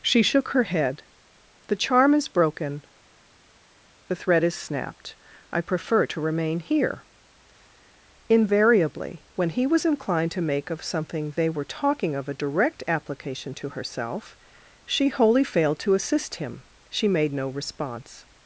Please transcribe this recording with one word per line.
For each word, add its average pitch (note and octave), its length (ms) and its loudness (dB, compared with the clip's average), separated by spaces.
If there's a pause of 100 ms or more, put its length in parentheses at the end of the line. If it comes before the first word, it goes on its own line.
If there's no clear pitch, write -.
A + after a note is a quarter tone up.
She - 220 4
shook - 260 2
her C4 140 2
head. D3+ 400 -2 (640)
"The G#3 80 0
charm C4+ 400 4
is D4 120 0
broken; D3+ 580 0 (1200)
the F#3 60 0
thread E3+ 280 2
is E3+ 120 0
snapped! - 600 -8 (380)
I E3+ 80 -2
prefer F#3 440 0
to - 160 -8
remain D#3+ 380 -2
here." C4 460 -2 (1200)
Invariably, G#3 960 2 (120)
when E3+ 160 -2
he B3 140 0
was D#4+ 200 2
inclined F3+ 480 0
to F#3+ 80 -4
make C#3+ 280 -2
of D#3+ 140 -6
something D#3 480 -4
they E3 180 0
were D#3 160 -4
talking C#4 480 -2
of C3+ 140 -4
a C#3 100 -6
direct E3 520 0
application C#3+ 640 -6
to - 160 -8
herself, B2+ 680 -8 (480)
she - 220 0
wholly B3+ 380 4
failed D#3 340 0
to G3 140 2
assist - 420 -2
him; B2+ 280 -10 (260)
she - 180 -2
made D#3 260 2
no C3+ 140 -4
response. C3+ 760 -8 (200)